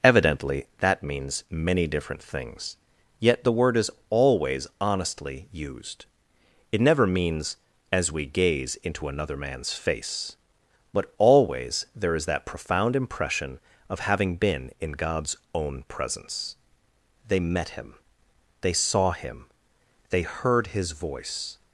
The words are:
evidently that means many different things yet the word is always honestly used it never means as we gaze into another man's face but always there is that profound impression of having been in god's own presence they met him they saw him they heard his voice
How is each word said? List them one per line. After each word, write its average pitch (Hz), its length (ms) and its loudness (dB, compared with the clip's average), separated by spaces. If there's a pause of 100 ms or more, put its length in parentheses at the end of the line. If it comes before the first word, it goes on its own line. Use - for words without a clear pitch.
evidently 76 600 4 (140)
that 95 240 0
means 69 460 -6
many 85 360 0
different 73 360 -6
things - 560 -10 (420)
yet 117 240 4
the 123 80 4
word 120 240 4
is 110 140 2 (200)
always 85 560 2 (140)
honestly 90 720 -4
used 71 540 -12 (680)
it 104 80 0
never 135 260 6
means 85 520 0 (340)
as 87 200 2
we 76 140 -4
gaze 73 580 0
into 78 240 -6
another 73 280 -6
man's 67 380 -8
face - 640 -6 (580)
but 101 120 0 (120)
always 90 680 6 (100)
there 87 200 0
is 80 100 -2
that 76 200 -2
profound 110 500 0
impression 73 640 -4 (300)
of 95 120 -6
having 98 340 2
been 80 440 0
in 82 120 -4
god's 80 440 -4 (180)
own 71 340 -4
presence - 680 -8 (720)
they 98 120 2
met 87 300 0
him 57 240 -14 (680)
they 90 120 0
saw 95 380 2
him 58 340 -10 (640)
they 90 100 2
heard 120 460 0
his 90 240 -4
voice - 680 -10 (140)